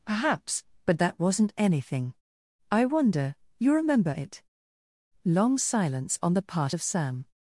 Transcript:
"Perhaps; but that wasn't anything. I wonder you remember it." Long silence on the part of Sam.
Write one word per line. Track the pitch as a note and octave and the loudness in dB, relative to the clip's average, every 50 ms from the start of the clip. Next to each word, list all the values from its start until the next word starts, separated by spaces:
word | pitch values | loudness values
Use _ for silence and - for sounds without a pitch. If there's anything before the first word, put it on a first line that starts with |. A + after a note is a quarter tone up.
| _ | _
"Perhaps; | - G#3+ G#3 C4 D#4 A3 D3+ _ - - - _ _ - - _ | -4 -4 0 0 0 -2 -2 _ -8 -8 -8 _ _ -20 -6 _
but | - F3 | -2 2
that | D3+ F3 F3 - - | 2 2 -2 0 0
wasn't | E3 F#3+ F#3+ - G#3+ G3+ _ | 0 0 2 2 0 0 _
anything. | - G#3+ G3 E3+ C#3+ B2+ - C#3+ C3 B2+ B2+ - _ _ _ _ _ _ _ _ _ _ _ | 0 0 2 2 0 -2 -4 -4 -4 -4 -6 -8 _ _ _ _ _ _ _ _ _ _ _
I | G#3 A3 B3 | 0 0 2
wonder | B3+ D4+ D#4+ D4 A3 F3+ D3 C#3 C3+ C#3+ _ - _ _ | 2 2 2 2 2 2 2 -2 -2 -6 _ -20 _ _
you | _ A#3 C#4 D4+ | _ 0 2 2
remember | D#4+ D#4+ D4+ C#4+ A#3+ F3+ D#3+ | 2 2 2 2 2 2 0
it." | C#3 - C#3 - - - _ _ _ _ _ _ _ _ _ _ _ _ _ _ _ _ _ | -2 -4 -8 -10 -12 -20 _ _ _ _ _ _ _ _ _ _ _ _ _ _ _ _ _
Long | F#3 E3 F3+ G#3+ B3 C4+ | 0 2 4 4 2 2
silence | B3+ - - - A3+ F#3 D3 C3 C3 C3 - - - | 0 0 0 0 0 0 0 -2 -4 -4 -6 -6 -2
on | - F3 F3 | 0 0 0
the | G3 | 0
part | F#3+ - - E3+ C#3+ C3+ - | -2 -2 -2 -2 0 0 -2
of | E3 - | -4 -4
Sam. | - - F3+ D3+ C3 B2+ B2+ C3+ _ _ _ | -4 -2 -2 -2 -2 -6 -8 -10 _ _ _